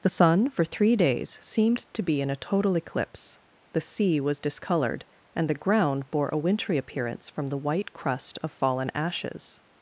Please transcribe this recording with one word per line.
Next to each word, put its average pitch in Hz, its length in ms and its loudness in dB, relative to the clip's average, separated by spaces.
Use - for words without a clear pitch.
The - 80 2
sun 185 420 4
for 175 160 0
three 208 300 2
days 156 480 0
seemed - 500 0
to - 100 -4
be 151 180 2
in 139 100 0
a 139 60 -2
total 196 400 0
eclipse, - 640 -6
the 160 80 2
sea 175 400 2
was 143 180 0
discolored - 680 -2
and 160 160 0
the 151 40 2
ground 147 580 2
bore 147 200 0
a 156 60 0
wintry 175 400 0
appearance 123 500 -4
from 143 200 -6
the 139 100 -4
white 147 340 -2
crust - 520 -4
of 160 80 -6
fallen 131 420 0
ashes. - 680 -6